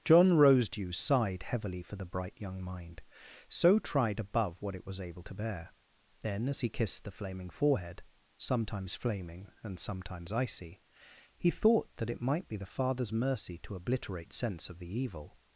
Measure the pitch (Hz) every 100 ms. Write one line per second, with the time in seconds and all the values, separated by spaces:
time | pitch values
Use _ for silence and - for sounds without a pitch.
0 | - 165 185 165 143 131 113 - 92 87
1 | - 135 104 92 - 117 104 90 - 92
2 | 87 92 92 - 101 92 90 92 85 85
3 | - - - - - - 175 214 - 143
4 | 113 104 101 117 98 87 101 92 - 95
5 | 90 85 85 92 110 92 82 _ _ _
6 | _ _ 110 101 123 139 117 - 113 -
7 | 101 - 98 92 90 - 147 120 87 90
8 | - _ _ _ - 123 110 101 92 -
9 | 123 101 87 85 98 _ 107 92 - 92
10 | - 87 85 110 127 - 82 87 _ _
11 | - - - _ 175 - 220 226 - -
12 | 110 117 123 160 - 101 95 - 127 127
13 | 113 110 131 131 - 85 - 95 90 123
14 | - 90 78 - 117 85 - 85 87 107
15 | 131 85 76 - _